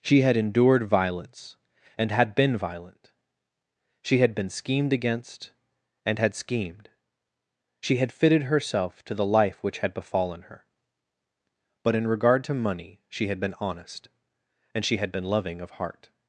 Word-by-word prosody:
She 140 -1 +6
had 130 -2 +4
endured 120 +2 +4
violence, 90 -3 -2 0.4
and 110 0 -1
had 110 0 +2
been 135 0 +3
violent. 85 -2 -10 0.9
She 130 - +3
had 125 -3 +4
been 100 -3 -4
schemed 140 +7 -2
against, 120 -2 -3 0.5
and 110 +1 0
had 110 -2 +2
schemed. 105 -5 -6 0.9
She 130 - +1
had 130 -1 0
fitted 160 +1 +4
herself 135 -10 -1
to 110 - -6
the 105 -1 0
life 105 -1 +2
which 100 - -4
had - - -2
befallen 90 -2 -4
her. - - -21 1.2
But 115 -1 +2
in 110 0 0
regard 120 +4 +3
to 145 - -3
money, 100 -5 -5
she 110 - -3
had 100 -2 -4
been 100 -1 -3
honest 90 -4 -8 0.6
and 110 -2 -3
she 115 - +2
had 100 -2 -3
been 95 0 -5
loving 95 -3 -2
of 90 - -12
heart. - - -9
110 Hz, 160 wpm, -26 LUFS, 95-125 Hz, 1.2 s, She